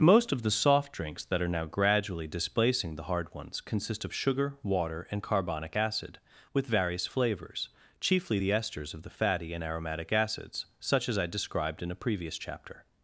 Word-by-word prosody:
Most 220 +8 +9
of 130 - 0
the 110 - +1
"soft 140 +6 +5
drinks" 75 - -6
that 90 0 +1
are 85 0 0
now 80 -1 -1
gradually 100 -1 +2
displacing 85 +3 +1
the 80 0 -9
hard 85 -3 -1
ones - - -6
consist 110 +1 -3
of - - -5
sugar, 140 +1 +1
water 85 -4 -1
and 105 0 -2
carbonic 90 -4 -1
acid, 110 0 0 0.3
with 135 -1 +2
various 90 -6 +2
flavors, 115 -10 -1 0.3
chiefly 180 - +3
the 100 -1 +1
esters 100 -8 -1
of 80 - -11
the - - -14
fatty 90 -6 +1
and 85 -1 -5
aromatic 80 0 -4
acids, 110 0 +1 0.2
such - - +2
as 120 -4 0
I 90 -3 +2
described 85 -4 -2
in 90 0 -3
a 90 - -15
previous 90 -9 -2
chapter. - - -10
100 Hz, 185 wpm, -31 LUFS, 85-110 Hz, 0.3 s, Most